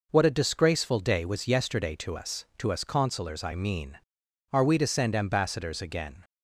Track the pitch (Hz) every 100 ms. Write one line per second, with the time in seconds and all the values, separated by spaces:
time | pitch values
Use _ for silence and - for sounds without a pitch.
0 | _ 156 156 139 139 - 160 165 - 120
1 | 95 92 85 104 - 127 - 113 87 78
2 | - 76 - - - - 110 85 - 147
3 | 131 - 85 78 87 82 101 90 69 69
4 | _ _ _ _ _ 135 135 160 143 -
5 | 120 107 101 101 95 - 85 78 90 85
6 | 76 73 - _